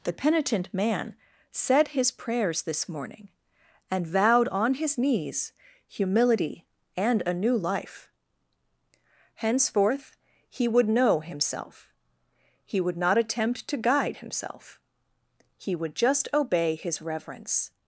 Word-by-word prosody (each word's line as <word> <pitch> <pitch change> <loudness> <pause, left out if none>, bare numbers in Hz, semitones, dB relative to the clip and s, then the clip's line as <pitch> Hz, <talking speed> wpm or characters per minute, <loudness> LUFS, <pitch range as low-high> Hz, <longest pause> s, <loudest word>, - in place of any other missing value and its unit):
The 175 - -2
penitent 270 - 0
man 205 +4 -1 0.4
said 290 +4 +3
his 255 -3 +2
prayers 225 -9 -2
this 160 +1 -3
morning 170 +6 -10 0.6
and 185 -2 -2
vowed 220 +7 +5
on 230 +5 +1
his 295 0 -2
knees 240 - -1 0.3
humility 200 -3 +1 0.3
and 220 +4 +2
a 180 - 0
new 225 +8 +1
life. 195 0 -5 1.3
Henceforth 240 +1 +1 0.3
he 245 -3 -1
would 235 -1 +4
know 235 -6 +4
himself; 155 -2 -5 0.7
he 195 - -1
would 180 -1 -2
not 175 +3 +3
attempt 230 +1 0
to 290 - -2
guide 250 +4 +1
himself; - - -8 0.8
he 190 - -4
would 160 -2 -5
just 275 +4 +2
obey 175 - +2
his 160 0 -4
reverence. 160 -1 -3
220 Hz, 120 wpm, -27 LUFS, 175-245 Hz, 1.3 s, vowed